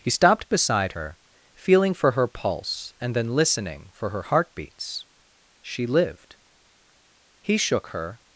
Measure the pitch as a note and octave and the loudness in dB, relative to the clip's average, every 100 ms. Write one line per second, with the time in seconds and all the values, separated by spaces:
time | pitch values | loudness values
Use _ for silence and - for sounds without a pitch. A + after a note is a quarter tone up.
0 | - - F3+ A3 - G3+ - G#2+ F#2+ E2+ | -2 4 6 4 0 -2 0 0 -2 -6
1 | D#2 - _ _ _ - - F#3 G3 F3+ | -10 -12 _ _ _ -8 4 4 4 2
2 | C#3 A#2+ B2 - G#2+ D#2 - - - _ | 2 2 -2 -2 -4 -4 -8 -10 -12 _
3 | B2 A#2+ A#2 C3 D#3 - F#2 D2 G2 - | -4 -2 0 0 2 0 -4 -10 -16 -8
4 | G#2 G2+ - D3+ E3+ - C3+ - - - | -6 -6 0 0 0 -8 -14 -12 -12 -12
5 | - _ _ _ _ _ - - A#2+ D3 | -14 _ _ _ _ _ -12 -6 0 2
6 | F3 - _ - _ _ _ _ _ _ | 0 -6 _ -20 _ _ _ _ _ _
7 | _ _ _ _ - G#3+ - A2+ - F#2 | _ _ _ _ -2 0 2 -2 -2 -8
8 | E2 A#2 _ | -8 -12 _